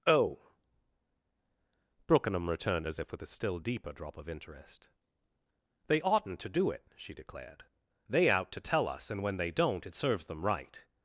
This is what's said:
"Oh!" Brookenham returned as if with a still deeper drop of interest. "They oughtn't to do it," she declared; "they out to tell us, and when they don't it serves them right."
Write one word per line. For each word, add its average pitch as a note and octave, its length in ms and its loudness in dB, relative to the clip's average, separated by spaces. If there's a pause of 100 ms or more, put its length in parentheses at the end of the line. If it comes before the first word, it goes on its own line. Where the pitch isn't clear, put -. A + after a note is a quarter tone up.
"Oh!" C#3 320 6 (1700)
Brookenham F#2+ 420 4
returned E2+ 360 0
as D#2+ 140 -4
if D#2+ 140 -6
with E2+ 100 -10
a E2 40 -10
still F#2 340 -4
deeper F#2 340 -6
drop D2+ 260 -10
of D#2 100 -12
interest. D2+ 600 -14 (1000)
"They D#3 140 4
oughtn't F#3 380 0
to G#2 100 -8
do E3 200 2
it," - 160 -8 (100)
she - 180 -14
declared; C#2 520 -16 (420)
"they C#3+ 220 4
out F#2+ 220 2
to - 80 -8
tell C#3+ 280 0
us, C2+ 220 -6
and G2+ 120 -2
when G2 160 0
they F2 140 -2
don't A2+ 340 0
it E2+ 100 -10
serves A#2+ 300 0
them E2 200 -6
right." D#2+ 400 -4 (180)